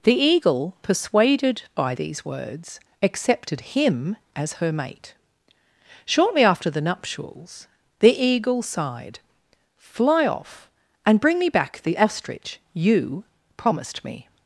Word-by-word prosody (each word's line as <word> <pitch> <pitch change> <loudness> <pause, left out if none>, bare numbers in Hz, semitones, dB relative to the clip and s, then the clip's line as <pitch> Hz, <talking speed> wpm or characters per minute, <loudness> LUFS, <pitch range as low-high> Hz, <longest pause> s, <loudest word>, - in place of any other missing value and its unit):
The 225 +2 +6
Eagle, 285 - +2
persuaded 225 +6 +2
by 130 - -1
these 75 -11 -7
words, 135 - -10 0.2
accepted 200 +5 -1
him 210 - -1 0.2
as 150 +2 -5
her 165 -1 -3
mate. 150 -4 -9 0.9
Shortly 315 - +4
after 180 -5 +4
the 155 -1 -4
nuptials, 175 +4 -7 0.3
the 225 +3 +9
Eagle 250 -1 +1
sighed, - - -7 0.6
"Fly 305 +7 +1
off - - -8 0.4
and 215 +1 +6
bring 310 +7 +3
me 360 -1 +1
back - - -1
the 165 +2 -3
ostrich 215 +1 -2
you 195 +2 0 0.3
promised - - -3
me." - - -13
215 Hz, 120 wpm, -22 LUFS, 165-260 Hz, 0.9 s, the